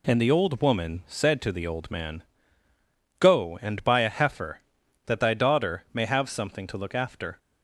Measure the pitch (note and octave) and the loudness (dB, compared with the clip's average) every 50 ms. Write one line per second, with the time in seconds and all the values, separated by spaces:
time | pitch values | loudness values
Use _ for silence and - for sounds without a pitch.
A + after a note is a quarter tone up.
0 | _ - A#2+ A#2 A#2 A#2+ D3 E3+ G3 F#3 C#3 G#2+ D3 C#3+ A#2+ F#2 E2+ E2 E2 F2 | _ 2 2 4 4 4 4 4 2 0 0 2 2 2 2 2 -2 -4 -6 -8
1 | - - - - - D3+ D3+ B2+ - A2+ F2+ F2 E2+ E2+ E2 E2 D#2+ - - E2+ | -10 -12 -6 0 2 2 2 2 -2 -4 -4 -4 -4 -4 -6 -6 -6 -8 -8 -6
2 | E2 D#2 D#2+ D#2+ - _ _ _ _ _ _ _ _ _ _ _ _ _ _ _ | -6 -8 -10 -12 -14 _ _ _ _ _ _ _ _ _ _ _ _ _ _ _
3 | _ _ _ _ - F#3 F3+ C3 F#2 E2+ E2+ F#2 G#2+ G#2+ G#2+ G2+ - A#2+ B2 B2 | _ _ _ _ 6 6 6 6 0 -6 -10 -8 -6 -6 -6 -2 0 2 2 4
4 | A2+ A2 - - D3+ C#3 - - E2+ D#2 D2 - _ _ _ _ _ _ _ _ | 2 0 0 0 0 0 0 -6 -10 -10 -10 -14 _ _ _ _ _ _ _ _
5 | _ - A#2 G2+ A#2+ A2+ A2+ G#2+ B2+ C3 D3+ D3 A2 F2+ E2 F2 _ _ - A#2+ | _ -4 -2 2 2 0 2 2 2 2 2 2 0 -2 -6 -6 _ _ -6 -4
6 | A2+ G#2 C3+ C3+ C3+ - - - G#2 F#2+ - - F#2+ F#2 - G2 G2 G2 - B2 | -2 0 0 -2 -2 -2 -6 -6 -8 -6 -8 -12 -12 -10 -8 -8 -8 -6 -4 -4
7 | B2+ B2 - _ - E2+ E2 _ _ _ _ _ | -4 -4 -8 _ -10 -12 -12 _ _ _ _ _